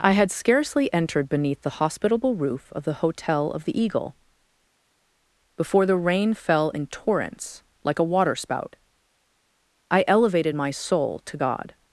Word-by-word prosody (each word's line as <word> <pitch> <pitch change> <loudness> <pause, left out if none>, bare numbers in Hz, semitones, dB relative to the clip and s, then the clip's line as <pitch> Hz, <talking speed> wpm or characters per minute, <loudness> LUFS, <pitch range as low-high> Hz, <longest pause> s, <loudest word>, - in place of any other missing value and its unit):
"I 195 - +7
had 200 -1 +4
scarcely 280 +6 +2
entered 160 -5 0
beneath 145 -1 -1
the 145 - -5
hospitable 225 +10 +1
roof 140 - -4
of 140 - -8
the 155 -2 -4
hotel 160 -2 -1
of 155 - -8
the 230 - -1
Eagle, 225 -3 -2 1.4
before 190 +4 +3
the 190 0 +3
rain 185 +5 +2
fell 155 -6 +1
in 145 0 -6
torrents, - - -4 0.2
like 145 +2 -1
a 165 0 +2
waterspout. 185 +1 -1 1.1
I 185 +1 +5
elevated 185 -7 +4
my 140 -1 -2
soul - - -1
to - - -12
God. - - -3
170 Hz, 145 wpm, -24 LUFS, 150-200 Hz, 1.4 s, I